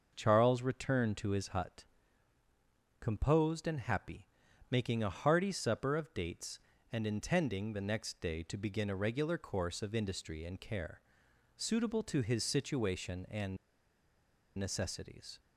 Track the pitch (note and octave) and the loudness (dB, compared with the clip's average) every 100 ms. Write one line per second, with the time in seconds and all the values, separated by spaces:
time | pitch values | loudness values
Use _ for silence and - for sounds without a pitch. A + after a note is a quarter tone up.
0 | _ - A2+ G#2+ B2 B2+ B2+ - - C3 | _ 0 6 8 8 6 0 -4 0 2
1 | A2+ G2+ G#2 G2 - F#2+ F2+ - - _ | 2 0 0 0 0 -4 -4 -10 -20 _
2 | _ _ _ _ _ _ _ _ _ _ | _ _ _ _ _ _ _ _ _ _
3 | - G#2 - D#3+ D#3 E3 E3+ D3+ A2+ F#2+ | -4 0 4 6 4 0 -4 -4 -2 -2
4 | - F2 - _ _ - - B2 A#2+ A#2 | -2 -14 -16 _ _ -20 -2 0 2 0
5 | G#2+ - C#3+ E3+ G3 F3+ A#2 G#2+ C3+ D3+ | 0 2 4 4 2 -2 0 0 0 -2
6 | D3+ - E2+ F2+ - - _ _ _ A#2 | -2 -4 -4 -4 -12 -14 _ _ _ -4
7 | G#2+ G#2 - F3+ C#3+ F#2+ G#2+ G#2 G2 A2 | -2 -2 0 0 2 -2 -2 -4 -2 -2
8 | - - F2 D#2+ E2 G#2+ G#2+ G2+ G2+ F#2+ | -4 -6 -4 -4 -4 -4 -4 -2 -2 0
9 | G#2 B2 D3+ E3+ - G2 F2 - G#2 A2+ | 0 0 -2 -4 -2 -2 -2 -4 -4 -2
10 | G2 F2+ - D#2+ E2+ F#2 - G#2 D#2 - | -2 -4 -6 -8 -8 -10 -6 -6 -6 -10
11 | _ _ _ _ _ - - A3+ A3+ A3 | _ _ _ _ _ -10 -2 0 2 -2
12 | G#3+ D3 G#2+ A#2+ - C#3+ - C#3+ G#2 F#2 | 0 0 2 2 2 0 0 0 0 0
13 | - F2+ F#2 G#2+ G2 F#2+ _ _ _ _ | -4 -8 -6 -4 -4 -6 _ _ _ _
14 | _ _ _ _ _ F#2+ F#2+ - F#2 - | _ _ _ _ _ -6 -4 -2 -4 -4
15 | - - - - _ | -10 -14 -16 -18 _